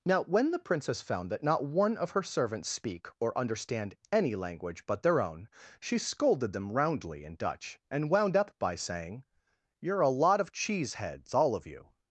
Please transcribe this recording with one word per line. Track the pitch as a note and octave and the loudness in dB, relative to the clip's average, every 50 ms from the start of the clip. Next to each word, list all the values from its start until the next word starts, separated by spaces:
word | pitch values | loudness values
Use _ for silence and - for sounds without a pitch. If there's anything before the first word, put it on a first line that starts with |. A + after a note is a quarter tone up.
| _ | _
Now | F3+ F#3+ F3+ - | 4 2 2 2
when | - E3+ G#3+ C4 D#4+ | 2 4 4 4 4
the | F4 | 0
Princess | F4 _ - F#3 D3+ - - A#2+ - | -2 _ 0 -2 0 0 -2 -4 -4
found | - - A2+ F2+ F2+ F2+ | -4 -4 -4 -4 -2 -4
that | G#2+ - C#3+ | -4 -2 2
not | D3 E3 - C#3+ | 2 2 2 0
one | C#3 D3+ F3+ G3+ G#3+ A3+ | 0 2 2 2 2 2
of | F#3+ F3 E3+ | -2 -4 -2
her | - G3 E3+ | -2 -2 -2
servants | - - D#3 B2+ A2 A2 G#2 D#2+ - | 0 0 0 0 0 -2 -6 -6 -6
speak | - - - A2+ F2 E2+ - - - _ | -8 -6 -6 -6 -6 -6 -12 -18 -6 _
or | A#2 A#2 - | -2 0 0
understand | - B2+ A2 A2 G#2+ - - A#2+ A2+ G#2 G2 F#2 _ _ _ | 0 -2 -2 -4 -6 -4 -6 -4 -4 -4 -6 -10 _ _ _
any | G3+ A3 F#3+ C3 G#2 | 2 2 2 2 0
language | F#2+ F2+ F2 F2 F2 F2+ F2 E2+ - _ | -2 -4 -6 -6 -6 -8 -8 -8 -8 _
but | - G#2 G2+ - | -4 -4 2 2
their | E3+ F3 C#3 | 4 4 4
own, | G#2 E2+ D#2+ D#2+ G#2 - _ - - - - _ | 2 0 -4 -10 -16 -18 _ -20 -20 -20 -20 _
she | - - A#3+ A3+ | -6 -4 -2 -2
scolded | - - - - D4 C#4 G3+ C3+ B2 G#2+ - | -2 -4 -4 2 2 2 4 4 0 -2 -2
them | G2 G2 G2+ | -4 -6 -2
roundly | G#2+ C3 D3 D#3+ D#3+ B2 - E2+ D#2 D2 D2 | 0 0 2 2 0 -2 -4 -8 -10 -10 -12
in | D#2 E2+ | -14 -8
Dutch, | - - F2 C2+ - - - - _ _ _ | -4 -4 -4 -4 -4 -12 -16 -16 _ _ _
and | C3 D3 D3+ D3+ | -4 -2 2 2
wound | F3 G3+ G#3+ G3+ E3+ | 2 4 4 4 2
up | G3 G3+ G3+ _ | 2 0 0 _
by | _ G2+ F2+ F2 | _ -2 -2 -2
saying, | E2+ - - F2+ E2+ E2 E2 G2+ C3 - _ _ _ _ _ _ _ _ _ _ _ | -4 -6 -6 -6 -6 -8 -8 -12 -14 -16 _ _ _ _ _ _ _ _ _ _ _
"You're | - E3 G3 G3 | -6 -2 2 4
a | D#3+ C3+ | 4 4
lot | C3 C3 D#3 F3+ G3 G3+ | 6 6 6 6 6 4
of | F#3+ - | 2 -2
cheese | - - - - G#2+ F#3 C#3+ G#2+ - | -4 -6 -4 -2 0 -2 -2 -4 -4
heads, | - G#2 E2+ C#2+ C#2 - - - | -6 -6 -6 -6 -10 -10 0 2
all | B2 D#3 C#3 A2 | 4 4 4 2
of | F2+ - | -2 -4
you." | D#2+ C#2 - - - _ _ _ _ | -8 -16 -16 -18 -20 _ _ _ _